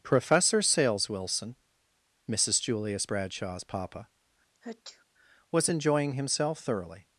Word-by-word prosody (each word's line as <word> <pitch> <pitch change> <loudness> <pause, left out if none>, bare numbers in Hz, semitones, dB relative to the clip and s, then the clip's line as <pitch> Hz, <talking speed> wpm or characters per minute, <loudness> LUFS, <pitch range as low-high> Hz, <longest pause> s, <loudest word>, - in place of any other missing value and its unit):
Professor 165 - +4
Sales 120 - +3
Wilson, 105 +3 -4 0.7
Missus - - +3
Julius 105 -4 -3
Bradshaw's 95 -2 -6
papa, - - -10 1.4
was 165 -2 +3
enjoying 150 -4 0
himself 150 +3 -1
thoroughly. 90 -2 -7
120 Hz, 90 wpm, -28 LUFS, 100-150 Hz, 1.4 s, Professor